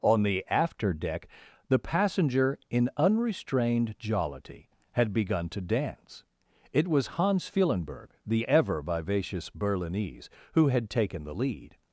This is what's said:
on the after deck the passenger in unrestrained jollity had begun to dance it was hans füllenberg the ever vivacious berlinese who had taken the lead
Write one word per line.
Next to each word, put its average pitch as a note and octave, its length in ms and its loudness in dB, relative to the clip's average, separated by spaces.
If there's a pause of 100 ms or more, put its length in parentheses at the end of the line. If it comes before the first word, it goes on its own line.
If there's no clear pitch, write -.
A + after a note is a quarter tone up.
on A2 220 4
the G2 260 0
after A2+ 440 0
deck D#2+ 340 -6 (420)
the C3 100 4
passenger D3 760 0 (120)
in A#2+ 280 2
unrestrained C3 1000 0
jollity D#2+ 720 -4 (240)
had A2+ 200 2
begun F#2+ 360 0
to G2+ 120 -6
dance A2 640 -4 (500)
it D#3+ 140 2
was D3 200 2
hans G3 420 0
füllenberg A2+ 580 0 (180)
the A2+ 220 0
ever A2 340 2
vivacious E2+ 680 -2
berlinese F2+ 800 -4 (240)
who D#3+ 140 4
had A#2+ 220 0
taken F#2+ 340 -2
the D2 120 -8
lead G#2 440 -6 (160)